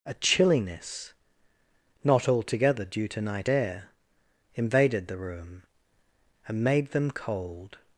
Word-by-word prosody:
A - - -9
chilliness, 110 - +2 0.9
not 130 -2 +4
altogether 120 -1 +2
due 105 +3 -5
to 110 - -7
night 100 0 -4
air, 125 -9 -1 0.6
invaded 115 -4 +2
the 95 - -8
room, 90 0 -12 0.8
and 110 +1 -4
made 140 +2 +2
them 145 -1 0
cold. 95 -5 -8
110 Hz, 115 wpm, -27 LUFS, 95-135 Hz, 0.9 s, not